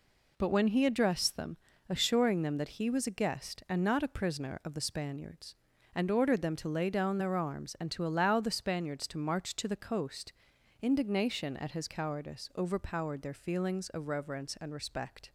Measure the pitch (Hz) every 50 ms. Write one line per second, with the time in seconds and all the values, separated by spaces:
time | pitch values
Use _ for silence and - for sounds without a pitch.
0 | _ _ _ _ _ _ _ _ 196 180 196 202 214 220 202 262 269 277 226 247
1 | 233 190 175 - - - - - - 147 165 - _ - _ _ _ - 190 -
2 | - - 233 240 247 233 202 175 160 147 147 143 147 - - - 214 233 247 269
3 | 247 233 190 - 214 170 - 139 - - - - - - 185 180 180 202 240 285
4 | 294 269 _ - 202 180 151 147 139 131 - - _ 160 147 151 - - _ -
5 | 147 143 139 143 151 - 170 - - - - _ _ _ _ _ _ _ - 175
6 | 180 180 202 233 262 269 262 185 165 160 156 151 - 160 151 160 175 196 190 202
7 | 190 196 196 196 190 185 185 180 165 147 139 147 143 139 - - 165 156 - -
8 | 170 160 160 170 175 196 214 226 214 226 - - - 196 180 180 170 151 143 131
9 | - - - 156 151 151 165 185 - - - - - - 202 - - - 233 202
10 | 147 135 - - - - _ _ _ _ _ _ _ _ _ _ - 247 277 269
11 | 262 202 202 196 208 240 - - - 143 135 - - 156 - 165 156 - - -
12 | 156 156 147 147 147 156 147 - - - _ - 185 175 196 190 - - - 165
13 | 160 156 147 139 139 139 139 - - 175 175 180 185 185 185 190 185 - - 165
14 | 147 147 147 143 143 151 139 139 139 143 - - 165 151 151 147 - - - 143
15 | 131 - _ - - -